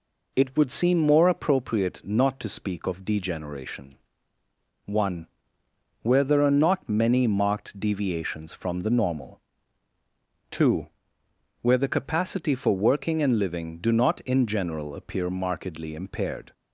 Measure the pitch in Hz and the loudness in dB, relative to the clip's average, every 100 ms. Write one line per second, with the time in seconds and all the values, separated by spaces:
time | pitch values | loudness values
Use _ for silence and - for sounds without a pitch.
0 | _ _ _ - 131 - 139 - 175 175 | _ _ _ 0 0 2 0 2 2 4
1 | 151 151 175 175 - 135 131 110 92 - | 6 6 4 2 0 0 0 0 0 -4
2 | - 107 135 135 104 - - 87 - 90 | -2 2 2 0 -4 -4 -4 -4 -4 -4
3 | 95 104 92 80 76 71 65 - 67 65 | -2 -2 -2 -6 -6 -8 -10 -12 -14 -20
4 | _ _ _ _ _ _ _ _ - 104 | _ _ _ _ _ _ _ _ -4 0
5 | 101 87 82 _ _ _ _ _ _ _ | 0 -2 -10 _ _ _ _ _ _ _
6 | 113 131 139 147 143 143 160 190 - 107 | 2 2 4 2 4 4 2 0 -2 0
7 | 117 127 123 101 101 104 - 98 104 101 | 2 2 2 2 0 -2 -6 -4 -2 -2
8 | 101 85 80 80 80 - 90 90 98 120 | -2 -2 -4 -8 -12 -8 -4 -2 0 2
9 | 95 78 65 - _ _ _ _ _ _ | 2 -2 -10 -18 _ _ _ _ _ _
10 | _ _ _ _ _ - 143 90 76 _ | _ _ _ _ _ 2 2 2 -4 _
11 | _ _ _ _ _ _ 120 127 135 143 | _ _ _ _ _ _ 0 2 0 -2
12 | - 160 180 185 - 131 117 95 107 143 | -2 -4 -2 -4 -2 0 0 2 2 0
13 | - 160 143 117 95 85 82 82 110 113 | -2 0 2 2 0 -2 -6 -4 0 2
14 | 131 - - 131 113 104 90 78 73 73 | 2 0 -2 0 2 0 -2 -4 -6 -8
15 | - 98 90 92 92 87 92 80 80 78 | -6 -4 -2 -2 -4 -4 -6 -8 -8 -8
16 | 95 - 92 62 57 _ _ | -8 -4 -4 -6 -12 _ _